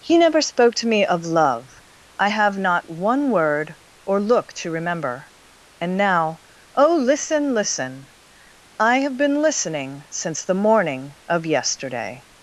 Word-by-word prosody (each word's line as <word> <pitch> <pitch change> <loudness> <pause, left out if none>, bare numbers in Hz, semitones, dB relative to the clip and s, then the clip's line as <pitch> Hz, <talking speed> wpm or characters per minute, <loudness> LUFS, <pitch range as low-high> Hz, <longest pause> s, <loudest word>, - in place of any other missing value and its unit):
He 330 +2 +4
never 325 -2 +5
spoke 240 -4 +3
to 230 - -1
me 215 -3 +3
of 175 -1 -1
love. 155 -7 0 0.3
I 195 +1 +3
have 205 -1 +1
not 180 -3 0
one 230 - -1
word 155 -4 0 0.3
or 195 0 0
look 215 +5 +1
to 175 - -7
remember. 165 -6 -5 0.5
And 175 +2 -4
now 170 -5 +1 0.3
Oh, 295 +6 +5
listen 290 0 +1
listen! 135 - -3 0.7
I 235 +4 +4
have 275 -2 -3
been 290 +1 +1
listening 150 - -2
since 165 -5 -5
the 185 - 0
morning 175 -10 +1
of 170 -1 -1
yesterday." 135 -5 -3
190 Hz, 145 wpm, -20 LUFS, 160-245 Hz, 0.7 s, never